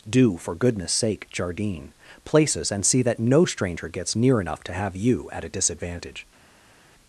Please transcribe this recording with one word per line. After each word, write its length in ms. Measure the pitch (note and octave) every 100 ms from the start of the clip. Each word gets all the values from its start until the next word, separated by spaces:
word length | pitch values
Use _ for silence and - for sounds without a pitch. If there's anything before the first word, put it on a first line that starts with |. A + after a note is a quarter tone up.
| A2
Do, 280 | A#2+ B2 E2+
for 180 | -
goodness 360 | E2 B2 G#2+ E2+
sake, 360 | - A2+ F#2+ -
Jardine, 640 | - F2+ E2+ G#2 E2 C2+ _ - -
places 460 | - D3+ D3 E2+ -
and 120 | G2+
see 200 | F#2 C3
that 160 | A#2+ A2+
no 260 | A2+ C#3
stranger 420 | F3 - G2 E2 E2
gets 280 | F#2 F2
near 260 | G#2+ B2 B2
enough 220 | E2 D2+
to 80 | -
have 220 | F2 G2+
you 340 | F#2 A#2 G2 -
at 120 | F2
a 60 | D#2+
disadvantage." 760 | G2 - E2 F2 E2+ - - - _ _ _ _ _ _ _